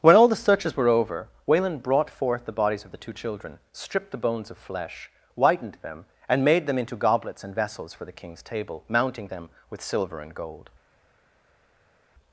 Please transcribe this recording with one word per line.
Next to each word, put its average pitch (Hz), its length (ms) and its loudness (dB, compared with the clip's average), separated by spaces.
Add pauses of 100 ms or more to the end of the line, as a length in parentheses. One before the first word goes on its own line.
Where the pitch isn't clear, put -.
When 165 140 10
all 233 120 10
the 226 80 2
searches - 400 2
were 127 120 2
over, 104 400 2 (180)
Wayland 165 380 2
brought 135 260 2
forth 120 360 -2
the 110 140 -8
bodies 104 260 0
of 95 60 -18
the - 60 -16
two - 160 -14
children, 101 460 -10 (120)
stripped - 380 -8
the - 80 -10
bones 117 320 -2
of 90 80 -16
flesh, - 540 -10 (240)
whitened 131 480 2
them, 80 220 -12 (220)
and 135 160 2
made 156 220 4
them 135 140 -2
into 120 160 -6
goblets 110 480 0
and 98 100 -10
vessels 101 400 -6
for - 120 -14
the 90 140 -18
king's 85 220 -16
table, 87 480 -10
mounting 120 380 -2
them 85 240 -12 (200)
with 104 120 -12
silver 90 400 -4
and 78 120 -14
gold. 80 360 -12 (1600)